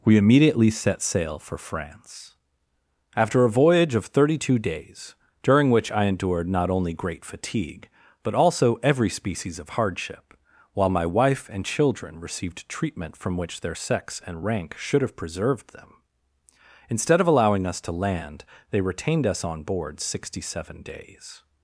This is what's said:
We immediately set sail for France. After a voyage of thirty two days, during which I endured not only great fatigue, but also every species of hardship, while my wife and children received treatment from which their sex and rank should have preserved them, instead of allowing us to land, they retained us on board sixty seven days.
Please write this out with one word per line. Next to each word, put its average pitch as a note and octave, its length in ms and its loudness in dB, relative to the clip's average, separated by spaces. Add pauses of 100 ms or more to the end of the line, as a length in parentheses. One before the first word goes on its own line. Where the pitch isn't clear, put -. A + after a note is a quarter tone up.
We A2 140 8
immediately A2+ 540 6
set - 300 -2
sail D2+ 360 -4
for - 220 -12
France. - 760 -12 (800)
After A#2 300 4
a A#2 60 2
voyage D#3+ 420 4
of G#2+ 140 -2
thirty D3 320 2
two C3 180 0
days, E2 560 -8 (300)
during C#3 260 4
which A2+ 220 2
I G#2 140 2
endured F2+ 440 0
not F2+ 220 0
only F#2 220 0
great E2+ 300 -8
fatigue, - 640 -8 (360)
but G#2+ 100 -4
also B2+ 480 4
every B2+ 300 2
species F2+ 480 -8
of F2 100 -16
hardship, - 640 -6 (400)
while F#2+ 160 2
my F2 160 0
wife B2 480 0
and F#2+ 120 -6
children F#2+ 540 -2
received - 480 -10
treatment - 480 -8
from F2+ 220 -4
which E2+ 240 -8
their E2+ 140 -6
sex - 520 -6
and E2+ 200 -10
rank G2 340 -4
should - 240 0
have A#2+ 140 -4
preserved F#2 560 -4
them, - 220 -20 (960)
instead E3 320 2
of F#3+ 60 2
allowing G#2+ 400 4
us F2 140 -6
to - 120 -8
land, E2+ 520 -4 (260)
they G2+ 120 0
retained C3+ 440 -2
us - 180 -2
on E2 200 -6
board E2 360 -6
sixty - 420 -8
seven D#2+ 420 -10
days. - 640 -18 (180)